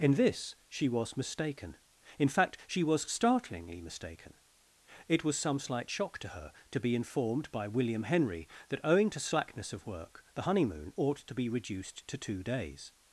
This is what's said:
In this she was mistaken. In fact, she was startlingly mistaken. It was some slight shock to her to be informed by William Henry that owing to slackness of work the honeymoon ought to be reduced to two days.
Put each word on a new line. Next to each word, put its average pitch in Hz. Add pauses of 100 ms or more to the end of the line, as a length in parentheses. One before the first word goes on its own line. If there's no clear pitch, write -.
In 139
this - (120)
she -
was 117
mistaken. 135 (400)
In 147
fact, -
she 185
was 156
startlingly 90
mistaken. 82 (760)
It 165
was 151
some 139
slight 123
shock -
to 104
her 76 (200)
to -
be 120
informed 120
by 104
William 113
Henry 104 (220)
that 139
owing 190
to -
slackness -
of 101
work 87
the -
honeymoon 98
ought 143
to -
be 123
reduced 107
to -
two 92
days. 101 (200)